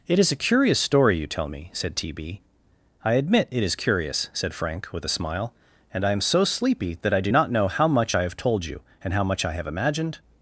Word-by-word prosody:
"It 175 +2 +3
is 195 -5 +6
a - - -1
curious 240 - +3
story 135 - +4
you 75 -2 -5
tell 75 +1 -4
me," 75 +3 -12
said - - -4
T. - - -3
B. 85 +5 -11 0.6
"I 110 - +1
admit 175 - +3
it 125 -3 -1
is 90 -4 0
curious," - - -1
said - - -3
Frank, - - -6
with - - -8
a - - -4
smile, - - -3 0.4
"and 95 - -4
I 100 - +2
am 100 0 -1
so 175 - +4
sleepy 235 - 0
that 105 -1 0
I 95 - +3
do 100 +2 -2
not 145 +4 +4
know 110 -4 +2
how 150 +11 +2
much 120 -7 +2
I - - +2
have 90 +1 -4
told 105 -2 -1
you, 75 -1 -10 0.2
and 95 -1 -4
how 100 -1 +1
much 95 -1 -1
I 90 -4 -3
have 85 -2 -7
imagined." 150 - -2
105 Hz, 250 wpm, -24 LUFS, -, 0.6 s, is